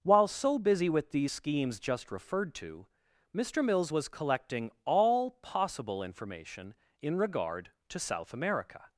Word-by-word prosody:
While 205 +2 +9
so 275 +7 +1
busy 200 -6 +4
with 155 -2 +1
these 140 -1 +1
schemes 135 -8 -2
just 125 -2 -3
referred 170 - -4
to, 85 +3 -12 0.5
Mister 245 - 0
Mills 185 - +2
was 155 -2 -1
collecting 130 -5 -2
all 240 +5 +5
possible 180 - -3
information 95 +1 -11 0.3
in 150 +4 -2
regard 90 - -2 0.2
to - - -6
South - - -4
America. - - -3
150 Hz, 140 wpm, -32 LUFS, -, 0.5 s, While